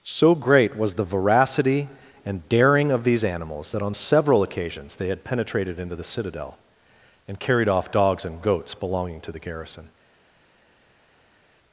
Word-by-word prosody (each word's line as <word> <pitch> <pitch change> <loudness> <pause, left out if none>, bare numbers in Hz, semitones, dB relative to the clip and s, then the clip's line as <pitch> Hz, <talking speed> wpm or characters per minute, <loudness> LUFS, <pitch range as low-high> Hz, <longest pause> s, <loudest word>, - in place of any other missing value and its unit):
So 160 +2 +4
great 135 -8 +4
was 110 -4 -2
the 110 - -1
voracity 130 - +2 0.4
and 95 -6 -8
daring 140 +5 +5
of 125 -3 0
these 120 -2 +2
animals 80 -6 -6
that 105 - -4
on 100 0 -4
several 145 +6 +3
occasions 80 -6 -7
they 95 - -5
had 95 - -5
penetrated 95 -7 -4
into 90 -1 -8
the 85 - -11
citadel - - -8 0.7
and 100 0 -12
carried 120 -4 +2
off 95 -1 0
dogs 100 -2 +2
and 85 -2 -10
goats - - -1
belonging 90 -3 -6
to - - -11
the 80 - -14
garrison. 80 -1 -12
100 Hz, 155 wpm, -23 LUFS, 90-125 Hz, 0.7 s, daring